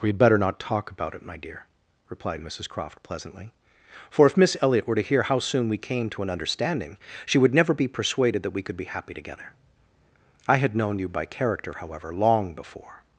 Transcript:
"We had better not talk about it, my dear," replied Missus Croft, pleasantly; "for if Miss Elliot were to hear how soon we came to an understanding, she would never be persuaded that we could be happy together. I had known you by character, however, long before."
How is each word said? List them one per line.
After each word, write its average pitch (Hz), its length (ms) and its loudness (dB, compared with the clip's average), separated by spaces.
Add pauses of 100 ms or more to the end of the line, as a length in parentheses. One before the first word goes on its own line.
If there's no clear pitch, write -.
"We 107 80 2
had 104 80 0
better 110 220 8
not 95 200 0
talk 107 300 -4
about 82 240 -8
it, - 100 -16
my 82 140 -14
dear," 80 300 -16 (420)
replied 82 320 -8
Missus 80 240 -12
Croft, - 380 -10
pleasantly; 95 480 -12 (580)
"for - 160 8
if 139 100 4
Miss 185 240 4
Elliot 131 280 2
were 117 80 0
to 107 120 0
hear 135 140 2
how 131 160 0
soon 123 320 0
we 107 80 0
came 120 320 -4
to 104 140 -6
an 95 60 -4
understanding, 90 680 -4 (260)
she - 140 0
would 127 160 6
never 160 220 6
be 139 120 2
persuaded 113 580 0
that 95 120 -4
we 98 60 -2
could 90 160 -8
be 90 80 -6
happy - 260 -10
together. - 400 -14 (960)
I 135 80 6
had 131 180 0
known 104 260 -2
you 92 100 -4
by 82 160 -4
character, - 540 -4
however, 80 340 -12
long 104 400 2
before." - 500 -18 (140)